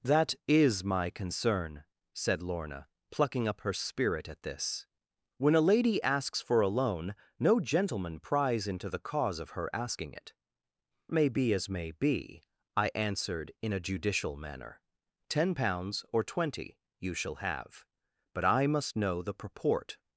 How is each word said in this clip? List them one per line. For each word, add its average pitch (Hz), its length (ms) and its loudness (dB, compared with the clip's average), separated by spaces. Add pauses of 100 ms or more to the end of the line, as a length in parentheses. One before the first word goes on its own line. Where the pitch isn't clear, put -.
'That 151 300 4 (140)
is 139 360 6
my 92 280 0
concern, 87 720 -2 (280)
said 92 300 -2
Lorna, 78 460 -6 (240)
plucking 127 360 0
up 104 140 -4
her 101 120 0
spirit 92 540 -2
at 78 140 -14
this: - 460 -8 (500)
'when 147 160 4
a 160 140 6
lady 220 340 4
asks 139 400 -2
for 120 180 4
a 104 80 4
loan, 98 460 0 (240)
no 196 220 4
gentleman 117 600 -2
pries 127 480 0
into 95 220 -4
the 85 160 -6
cause 117 320 -2
of 78 140 -10
her 85 240 -4
asking 101 360 -6
it.' - 220 -18 (760)
'May 156 200 4
be 120 240 2
as 95 160 -2
may 85 220 -4
be,' 98 500 -2 (340)
I 104 180 2
answered 98 580 -4 (100)
in 110 100 -2
a 95 80 -2
judicial 90 560 -2
manner; 67 460 -12 (480)
'ten 170 240 2
pounds, 98 600 -2
or 113 120 2
twenty, 143 520 -4 (220)
you 92 160 -4
shall 76 220 -4
have. 76 500 -8 (480)
But 85 100 -2
I 117 220 4
must 147 300 -2
know 92 260 0
the 95 120 -4
purport.' - 680 -2 (160)